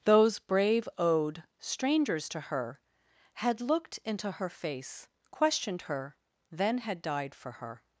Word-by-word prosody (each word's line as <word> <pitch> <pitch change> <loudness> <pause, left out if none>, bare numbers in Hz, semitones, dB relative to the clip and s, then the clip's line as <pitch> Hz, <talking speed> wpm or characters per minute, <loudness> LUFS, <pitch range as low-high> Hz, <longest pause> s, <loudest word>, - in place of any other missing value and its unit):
Those 215 0 +8
brave 205 +4 +3
owed, 160 -1 +2 0.2
strangers 270 - +1
to 160 - -5
her, 135 -4 -5 0.6
had 240 -1 0
looked 310 +7 0
into 210 -2 -3
her 185 -1 -4
face, 145 -7 -7 0.2
questioned 310 - +1
her, 140 -1 -5 0.4
then 200 +9 +1
had 200 -8 -5
died 145 -3 -3
for 125 - -11
her. 115 -2 -12
180 Hz, 135 wpm, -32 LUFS, 150-225 Hz, 0.6 s, Those